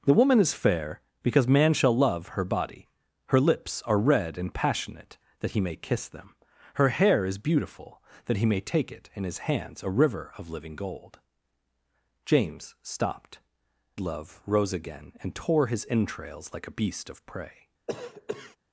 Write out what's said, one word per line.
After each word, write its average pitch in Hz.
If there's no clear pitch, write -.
The 143
woman 254
is 185
fair 80
because 123
man 143
shall 123
love 107
her -
body; 92
her 131
lips -
are 107
red 104
and 90
passionate -
that -
he 107
may 90
kiss -
them; -
her 139
hair 143
is 95
beautiful -
that 117
he 110
may 101
take -
it -
in 98
his 87
hands 98
a 98
river 101
of 82
living 80
gold. 90
James 90
stopped, -
love 78
rose 101
again 78
and 92
tore 156
his 110
entrails 78
like 87
a -
beast 101
of -
prey. -